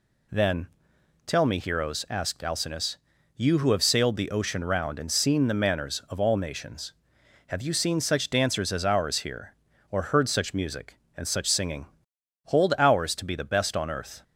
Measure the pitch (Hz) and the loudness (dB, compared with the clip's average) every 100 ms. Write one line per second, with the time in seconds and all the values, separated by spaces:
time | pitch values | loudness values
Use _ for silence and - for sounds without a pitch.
0 | _ _ _ 107 101 87 85 _ _ _ | _ _ _ 2 2 2 -4 _ _ _
1 | _ _ - 170 147 92 90 82 78 76 | _ _ 0 2 4 2 0 -2 -2 -4
2 | - 107 85 - 82 80 80 80 - - | -4 -4 -4 -6 -6 -4 -6 -4 -6 -8
3 | _ _ _ - 127 165 139 101 - 120 | _ _ _ -2 2 4 4 4 4 4
4 | 120 104 101 107 101 95 85 92 80 73 | 2 2 -2 -2 -2 -4 -2 0 -2 -6
5 | 82 - 139 147 127 104 101 85 69 - | -4 0 2 2 2 2 0 0 -4 -8
6 | - 92 104 107 85 69 60 - - _ | -8 -2 0 2 -2 -8 -12 -14 -14 _
7 | _ _ _ _ _ 95 135 165 175 165 | _ _ _ _ _ -6 -2 -2 0 0
8 | - 147 - 127 131 - 92 92 95 101 | 2 0 2 2 2 0 -2 0 2 2
9 | 78 - 76 58 - _ _ _ _ 98 | 2 -4 -4 -10 -14 _ _ _ _ -4
10 | 95 147 135 - 92 95 85 71 - _ | 2 2 2 0 -2 -2 -4 -6 -14 _
11 | _ - 82 98 - - 87 73 69 _ | _ -10 -4 -2 0 0 -2 -6 -12 _
12 | _ _ _ _ - 147 180 - 143 104 | _ _ _ _ 0 2 4 4 6 6
13 | 82 - 90 85 71 98 98 92 80 71 | 2 -4 -6 -6 0 0 0 -4 -4 -6
14 | - - _ | -8 -18 _